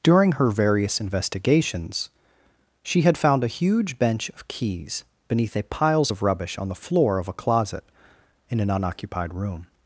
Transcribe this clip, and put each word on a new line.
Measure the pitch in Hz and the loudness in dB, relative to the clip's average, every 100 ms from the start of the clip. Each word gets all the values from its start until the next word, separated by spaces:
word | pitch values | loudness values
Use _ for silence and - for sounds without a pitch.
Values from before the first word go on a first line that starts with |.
During | - 180 196 | 6 6 6
her | 135 127 | 4 2
various | 107 104 104 101 - | 4 2 2 0 -2
investigations, | 101 95 - 95 120 156 - 90 82 - - _ _ _ _ _ _ _ | -2 -4 -4 -4 2 2 2 -6 -6 -8 -10 _ _ _ _ _ _ _
she | - 175 | -2 2
had | 165 160 | 4 4
found | 151 139 | 2 2
a | 120 | 0
huge | - 180 220 196 131 | -2 0 0 -2 0
bench | 120 113 - | 0 0 -6
of | - - | -14 -16
keys | - 113 87 71 - _ _ _ | -6 -4 -4 -8 -12 _ _ _
beneath | 113 113 104 | -2 0 -4
a | |
piles | - - 156 156 143 | -6 -2 2 2 0
of | 98 | 0
rubbish | 101 90 87 - | 0 0 -4 -6
on | 98 | -6
the | |
floor | 90 - 175 127 95 | -8 -2 2 2 2
of | 92 | -4
a | |
closet | - - 117 107 - _ _ - _ _ _ _ | -4 0 0 0 -6 _ _ -20 _ _ _ _
in | 117 | -2
an | 101 | 0
unoccupied | 98 92 - 101 90 85 | 0 -2 -6 -10 -8 -6
room. | 87 101 85 87 _ | -6 -6 -8 -12 _